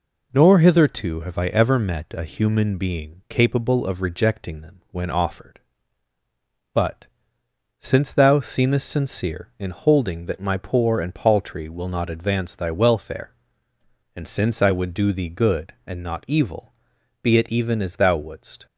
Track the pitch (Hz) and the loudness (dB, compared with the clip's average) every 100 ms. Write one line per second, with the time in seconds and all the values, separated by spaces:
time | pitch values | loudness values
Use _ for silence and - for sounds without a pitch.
0 | _ _ _ 131 170 190 170 165 147 - | _ _ _ 6 8 8 8 6 4 2
1 | 90 80 85 87 90 107 117 131 101 80 | -6 -4 -6 -4 0 2 4 2 0 -4
2 | - - 82 - 107 110 107 92 92 85 | -6 -8 -8 -2 0 2 0 -2 -4 -4
3 | 76 85 _ - 117 123 117 127 95 90 | -8 -18 _ 2 2 2 0 0 -2 -2
4 | 90 85 110 - - 78 78 - _ 92 | -4 0 0 0 -10 -12 -16 -20 _ -6
5 | 90 76 87 - - _ _ _ _ _ | -4 0 -2 -4 -20 _ _ _ _ _
6 | _ _ _ _ _ _ _ 117 87 - | _ _ _ _ _ _ _ -2 -2 -6
7 | _ _ _ _ _ _ _ _ - 135 | _ _ _ _ _ _ _ _ 0 0
8 | 143 - 135 143 - - 131 135 - 151 | 2 4 4 4 -2 -2 0 0 -2 -4
9 | 139 - 87 78 - _ 95 - - 151 | -4 -6 -6 -6 -14 _ -10 -2 2 2
10 | 104 85 87 - 98 95 - 127 117 113 | 0 -6 -8 -6 -4 -4 -2 0 0 -2
11 | 90 - 113 104 - 82 78 82 90 90 | -4 -2 2 2 0 -12 -10 -8 -6 -4
12 | 85 82 92 98 90 - 85 82 117 113 | -6 -4 -2 -2 -4 -6 -6 2 2 2
13 | - - - _ _ _ _ _ _ _ | -4 -12 -12 _ _ _ _ _ _ _
14 | _ - 82 - 107 110 101 92 90 87 | _ -14 -8 -2 -2 2 0 0 -4 -2
15 | 101 92 85 85 113 82 - _ - 90 | -2 -2 -6 -2 0 0 -6 _ -12 -10
16 | 87 82 - 156 113 - _ _ _ _ | -6 -8 -2 -2 -2 -6 _ _ _ _
17 | _ _ 117 113 117 117 117 113 95 - | _ _ 2 2 2 -4 -2 -4 -4 0
18 | 95 82 78 73 - - - | 2 2 -4 -16 -18 -20 -20